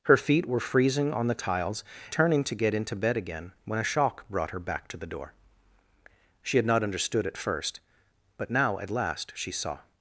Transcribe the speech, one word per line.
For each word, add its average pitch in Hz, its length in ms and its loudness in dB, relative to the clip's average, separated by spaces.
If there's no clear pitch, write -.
Her 139 140 8
feet - 300 2
were 120 120 0
freezing 135 540 2
on 117 140 0
the 120 80 2
tiles, 90 480 -2
turning 160 360 4
to - 100 -4
get 107 200 2
into 107 220 -4
bed 113 200 0
again 87 360 -6
when 110 120 -2
a 110 60 -2
shock - 440 0
brought 85 220 0
her 90 100 -6
back 85 280 -6
to - 80 -12
the 85 100 -8
door. 78 280 -10
She - 140 0
had 117 100 4
not 113 160 4
understood 101 440 -2
at - 100 -4
first, - 440 -4
but - 120 -6
now 117 280 0
at 95 120 -8
last 104 440 -4
she - 180 -8
saw. 76 260 -6